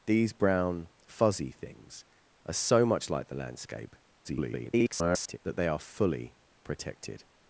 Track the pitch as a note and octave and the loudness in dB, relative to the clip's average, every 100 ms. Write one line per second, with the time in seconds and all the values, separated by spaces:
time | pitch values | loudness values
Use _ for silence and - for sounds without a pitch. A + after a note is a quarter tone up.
0 | - A2 A2+ - G2 F#2 F2+ F2 E2 _ | 2 2 2 2 4 4 2 -2 -8 _
1 | _ - A2 F#2 C2+ - - - - - | _ 2 2 2 -6 -8 -16 -16 -20 -20
2 | - _ _ _ - F#2 - A#2 A#2+ F#2 | -20 _ _ _ -6 -4 4 6 6 2
3 | - C#2+ - C#2 B1+ A#1+ - A1 A1+ - | 0 -4 -4 -8 -8 -10 -12 -12 -12 -16
4 | _ _ - - - B1 A#2 A#2 A#2+ - | _ _ -6 -4 -4 -4 0 2 2 2
5 | E2+ F2 - - - - E2+ D2+ - - | 0 0 -2 -8 -6 0 0 0 -6 0
6 | G2 C2 A#1+ _ _ _ - - - - | 0 0 -8 _ _ _ -10 -8 -8 -10
7 | - G1+ - _ | -14 -14 -16 _